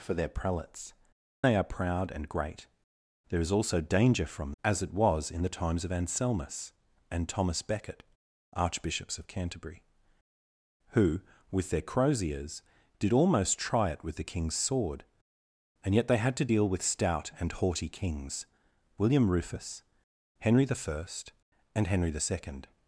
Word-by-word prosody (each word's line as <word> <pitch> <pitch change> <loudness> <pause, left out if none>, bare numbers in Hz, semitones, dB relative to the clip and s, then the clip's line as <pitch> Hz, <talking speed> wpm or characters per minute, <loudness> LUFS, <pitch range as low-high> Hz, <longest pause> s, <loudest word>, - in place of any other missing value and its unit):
For - - -3
their - - -1
prelates; 90 -4 -5 0.5
they - - +6
are - - +3
proud 90 0 -2
and 75 0 -8
great, - - -5 0.6
there 85 - +1
is 85 - -1
also 100 -4 +3
danger 105 +3 +4
from; 70 - -8
as 105 -3 +2
it 90 - -5
was 80 -8 +3
in 85 +1 -4
the 90 0 -2
times 85 -1 -1
of 90 - -5
Anselmus, 90 - -2 0.4
and 85 0 -3
Thomas 90 -4 0
Becket, 110 -1 -6 0.5
Archbishops - - -2
of - - -15
Canterbury; 90 -2 -8 1.1
who, - - +4 0.3
with 95 -3 -1
their - - +1
croziers, 90 - 0 0.4
did 105 - +2
almost 135 - +5
try - - +2
it - - -9
with - - -6
the - - -6
king's 80 -1 -4
sword; 120 - 0 0.8
and 95 - +1
yet 115 +2 +5
they 125 -2 +5
had 130 +3 +1
to 130 -6 +1
deal 105 -2 +5
with 95 -3 -2
stout - - +1
and 85 - -3
haughty 85 -3 -1
kings, 75 -6 -6 0.5
William 115 +1 +5
Rufus, 85 -1 -3 0.6
Henry 125 +5 +6
the 130 -2 -1
First, 80 -2 -6 0.4
and 105 -3 +1
Henry 90 -4 +2
the 75 -1 -5
Second. 70 -3 -3
90 Hz, 155 wpm, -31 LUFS, 85-110 Hz, 1.1 s, they